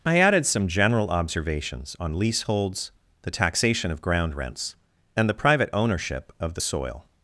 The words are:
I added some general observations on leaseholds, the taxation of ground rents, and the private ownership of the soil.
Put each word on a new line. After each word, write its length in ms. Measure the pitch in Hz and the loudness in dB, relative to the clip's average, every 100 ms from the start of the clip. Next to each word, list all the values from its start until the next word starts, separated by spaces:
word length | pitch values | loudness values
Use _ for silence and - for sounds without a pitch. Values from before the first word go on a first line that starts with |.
I 120 | 165 170 | 2 4
added 280 | 190 196 | 6 4
some 220 | - 107 98 | 2 0 0
general 420 | 90 107 117 101 | 2 4 4 2
observations 840 | 87 82 - 78 76 - 65 67 - | 0 0 -2 -2 -4 -4 -10 -12 -8
on 180 | 85 85 | -4 0
leaseholds, 760 | 110 110 - 104 98 95 - _ _ _ | 0 -2 -2 -2 -2 -4 -12 _ _ _
the 80 | - | -12
taxation 580 | - 85 - 117 113 90 | -2 -2 2 2 2 -2
of 100 | 78 | -2
ground 360 | 90 87 80 71 | 0 2 0 -2
rents, 400 | 64 - - - _ _ _ - | -8 -8 -12 -12 _ _ _ 0
and 120 | 110 | 0
the 60 | |
private 360 | 104 147 147 117 | 2 2 4 2
ownership 580 | 101 117 87 - 67 - _ | 2 0 0 -2 -8 -8 _
of 140 | 82 | -6
the 80 | 80 | -4
soil. 460 | - 78 64 60 _ _ | -4 -4 -4 -8 _ _